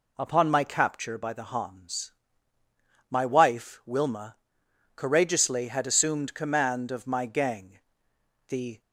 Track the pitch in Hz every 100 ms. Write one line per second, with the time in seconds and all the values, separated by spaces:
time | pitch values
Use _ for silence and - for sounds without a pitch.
0 | _ - 135 160 160 147 139 - 120 -
1 | - 113 113 117 110 123 92 95 87 -
2 | - _ _ _ _ _ _ _ _ _
3 | _ 131 127 143 156 117 - - - 127
4 | 147 107 107 _ _ _ _ _ _ -
5 | 135 151 175 170 - 127 123 131 131 -
6 | 156 151 143 - 151 147 131 123 123 127
7 | 131 127 123 127 139 107 95 - _ _
8 | _ _ _ _ _ 131 123 107 _